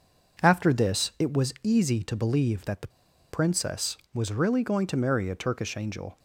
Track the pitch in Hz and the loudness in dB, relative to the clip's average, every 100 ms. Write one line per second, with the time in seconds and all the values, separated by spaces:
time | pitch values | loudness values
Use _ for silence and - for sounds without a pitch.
0 | _ _ _ - 170 180 170 123 104 - | _ _ _ 4 4 6 4 4 2 2
1 | - _ 156 143 131 - 214 226 160 117 | -4 _ 0 0 0 -2 0 2 2 0
2 | - 110 113 143 127 101 - 101 - _ | -2 -2 0 2 0 -2 -4 -8 -10 _
3 | _ _ _ - 160 175 - 92 - - | _ _ _ -2 0 0 -4 -6 -8 -8
4 | _ 120 107 101 185 254 233 202 190 143 | _ -6 -4 0 0 0 0 -2 0 0
5 | 123 127 92 92 127 120 104 104 107 92 | 0 0 -2 -4 -4 -4 -6 -6 -6 -6
6 | 95 - | -12 -12